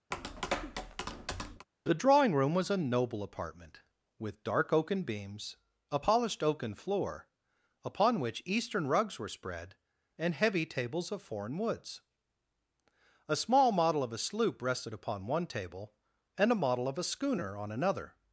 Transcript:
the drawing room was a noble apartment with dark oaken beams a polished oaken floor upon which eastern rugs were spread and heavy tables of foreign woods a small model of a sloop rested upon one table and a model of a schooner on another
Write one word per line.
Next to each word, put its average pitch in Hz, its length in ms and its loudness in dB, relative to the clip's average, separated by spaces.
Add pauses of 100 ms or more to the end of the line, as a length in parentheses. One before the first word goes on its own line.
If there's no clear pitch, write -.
(1900)
the 165 80 4
drawing 262 400 6
room 139 180 4
was 180 160 2
a 202 80 2
noble 123 460 2
apartment 85 560 -10 (400)
with 107 240 -6
dark 127 300 0
oaken 160 300 2
beams 104 520 -8 (340)
a 147 120 0
polished 220 440 2
oaken 139 300 0
floor 117 560 -4 (540)
upon 202 380 2
which 113 240 -2
eastern 190 420 -2
rugs 190 320 2
were 104 80 -6
spread 87 480 -10 (420)
and 165 160 0
heavy 180 320 2
tables 139 460 -4
of 208 100 -8
foreign 110 360 -6
woods 208 420 -6 (1300)
a 151 80 0
small 247 380 4
model 165 280 4
of 113 120 -4
a 110 40 -8
sloop 214 440 -2
rested 120 320 -2
upon 101 340 -6
one 160 180 0
table 95 480 -8 (440)
and 226 160 4
a 196 80 0
model 127 260 2
of 135 100 -2
a 180 60 -4
schooner 110 540 -4
on 104 120 -6
another 120 460 -2 (180)